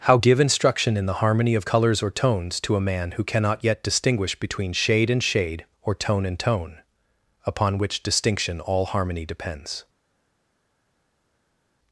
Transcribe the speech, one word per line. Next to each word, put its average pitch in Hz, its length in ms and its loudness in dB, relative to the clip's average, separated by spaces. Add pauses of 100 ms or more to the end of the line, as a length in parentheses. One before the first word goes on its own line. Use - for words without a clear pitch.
How 127 120 8
give 123 240 6
instruction 131 580 2
in 95 100 0
the 95 120 -2
harmony 113 360 2
of 101 120 -2
colours 113 380 2
or 104 80 -2
tones 95 500 -2
to - 160 0
a 98 60 0
man 90 300 -2
who 107 120 -4
cannot 107 380 0
yet 110 220 0
distinguish 104 500 0
between 95 400 -6
shade 110 340 2
and 123 140 0
shade 82 440 -2 (180)
or 104 100 -2
tone 98 320 0
and 90 120 -4
tone, 85 400 -4 (680)
upon 98 320 -2
which 101 240 -4
distinction 98 580 -2
all 95 260 -2
harmony 90 380 -4
depends? 80 600 -10 (2000)